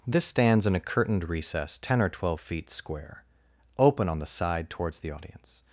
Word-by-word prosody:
This 170 +8 +3
stands 115 -8 +4
in 100 - +3
a 90 - +1
curtained 100 -1 -1
recess 80 -2 -3
ten 130 -2 +1
or - - +2
twelve 85 -4 -4
feet 80 -1 -9
square, 75 -3 -8 0.5
open 135 -8 +5
on 80 -1 -3
the 75 - -8
side 85 -2 -2
towards 85 -2 -5
the 80 - -8
audience. 75 - -16
85 Hz, 190 wpm, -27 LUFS, 80-110 Hz, 0.5 s, open